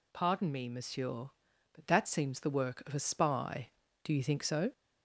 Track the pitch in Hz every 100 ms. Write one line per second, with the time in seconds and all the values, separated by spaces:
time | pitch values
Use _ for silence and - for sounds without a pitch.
0 | _ - 175 190 180 139 123 123 - -
1 | 127 123 131 _ _ _ _ - - 180
2 | - - 139 127 156 139 127 127 - 147
3 | - - 156 127 - - - _ _ _
4 | - 147 135 143 - 151 214 - _ _